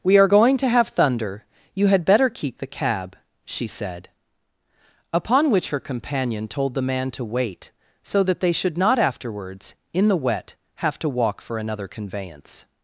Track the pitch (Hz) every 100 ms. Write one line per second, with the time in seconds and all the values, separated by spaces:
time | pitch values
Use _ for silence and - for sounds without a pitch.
0 | 185 196 196 202 240 269 262 240 226 -
1 | 147 120 107 101 _ _ _ - 196 196
2 | 165 214 254 233 139 - 135 - 139 104
3 | 92 - _ _ - - 113 - 98 87
4 | - _ _ _ _ _ _ _ _ _
5 | _ 170 - 262 311 196 - 139 - 123
6 | - 139 127 107 107 - 139 127 131 131
7 | 131 - 113 120 120 90 - _ _ _
8 | - 202 185 175 180 165 185 160 190 254
9 | 151 - 120 104 95 95 - _ _ 175
10 | 214 180 127 101 - - _ - 165 -
11 | 151 123 113 - - 113 110 104 98 -
12 | 101 101 92 76 - - - _